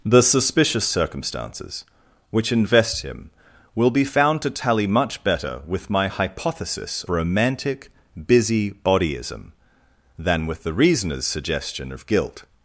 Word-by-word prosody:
"The 125 +3 +8
suspicious 130 -1 +4
circumstances - - -4 0.5
which 110 +1 0
invest 115 0 +3
him, - - -13 0.5
will 120 +3 +3
be 140 +2 +3
found 145 +3 +2
to 140 - -1
tally 115 -6 0
much 100 - 0
better 60 +1 -2
with 95 +3 -6
my 95 -1 +2
hypothesis 95 -1 -4
romantic 115 +11 -1 0.4
busy 110 -4 +3
bodyism, 95 -6 -2 0.7
than 80 -1 0
with 80 0 -7
the 80 -1 -4
reasoner's 90 - +2
suggestion 65 -1 -4
of 65 - -14
guilt. - - -2
110 Hz, 125 wpm, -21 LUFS, 90-125 Hz, 0.7 s, The